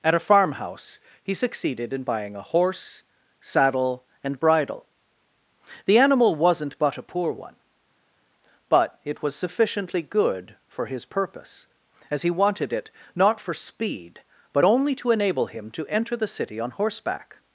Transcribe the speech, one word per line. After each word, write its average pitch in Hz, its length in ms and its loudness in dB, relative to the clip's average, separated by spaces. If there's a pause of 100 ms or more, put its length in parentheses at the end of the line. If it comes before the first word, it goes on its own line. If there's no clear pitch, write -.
At 160 120 2
a 170 40 2
farmhouse 143 800 0 (240)
he 196 100 -4
succeeded 127 600 -4
in 131 100 -6
buying 107 320 -4
a 101 60 -10
horse, - 600 -2 (360)
saddle, 131 640 0 (180)
and 139 160 -6
bridle. 160 480 0 (960)
The 202 120 6
animal 240 380 6
wasn't 151 440 0
but 147 180 0
a 127 60 -14
poor 175 280 -4
one, 95 240 -12 (1160)
but 135 340 4
it 147 180 -6
was 143 140 -2
sufficiently 190 680 -2
good 104 540 -2 (120)
for - 180 -6
his 123 200 -8
purpose, - 640 -8 (420)
as 147 120 -2
he 170 80 0
wanted 175 420 0
it 110 180 -4 (240)
not 196 260 2
for 165 140 -8
speed, 117 680 -8 (300)
but 143 140 4
only 269 320 4
to 240 160 -2
enable 185 360 0
him 110 240 -12
to - 160 -8
enter 226 280 -2
the 214 120 -4
city 110 320 -6
on 120 120 -4
horseback. - 680 -6 (160)